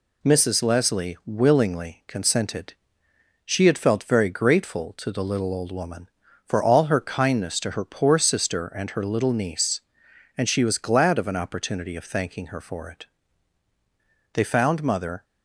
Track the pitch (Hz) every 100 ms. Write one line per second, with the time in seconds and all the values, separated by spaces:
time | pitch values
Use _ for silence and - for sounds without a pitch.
0 | _ _ 139 151 - 107 117 120 - 101
1 | 87 85 - 107 131 147 107 85 85 -
2 | - 101 - 120 107 87 85 - _ _
3 | _ _ _ _ - - 185 147 135 104
4 | - 120 101 92 113 175 - 85 82 -
5 | - 101 95 101 95 92 90 92 87 85
6 | 90 _ _ _ _ 110 - 131 156 147
7 | - - 131 123 87 - 104 104 98 -
8 | 139 160 - 110 - 90 85 - 98 -
9 | 98 113 131 117 92 78 - - _ _
10 | _ - _ - 120 - 117 104 117 120
11 | 170 156 98 92 87 90 - 98 90 85
12 | - 101 90 - 87 82 - 87 82 82
13 | - _ _ _ _ _ _ _ _ _
14 | _ _ _ - 107 123 131 165 147 95
15 | 85 87 _ _